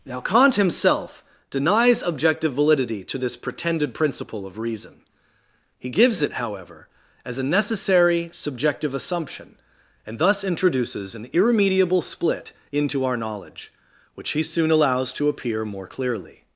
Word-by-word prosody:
Now 125 -1 -9
Kant 240 - +4
himself 195 -5 +2 0.3
denies 215 - +3
objective 160 -1 -1
validity 130 -7 0
to 135 - -5
this 125 -2 -4
pretended 165 -3 -3
principle 115 -9 -4
of 95 - -17
reason; 110 -1 -6 0.8
he 125 - -9
gives 220 - +4
it, - - -2
however, 105 -7 -9 0.4
as 125 0 -6
a 135 - -4
necessary 175 -1 +3
subjective 150 -1 -2
assumption, 165 +2 -1 0.5
and 110 +2 -10
thus 200 +5 +5
introduces 130 - -1
an 115 +1 -11
irremediable 190 -3 +2
split 165 +1 -1 0.2
into 145 -2 -1
our 130 -1 -2
knowledge, 110 -3 -9 0.4
which - - -4
he 155 - -1
soon 160 0 +1
allows 130 -5 +2
to 145 +2 0
appear 115 -6 -4
more 100 -3 -9
clearly. 120 -1 -7
150 Hz, 140 wpm, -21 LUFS, 125-175 Hz, 0.8 s, thus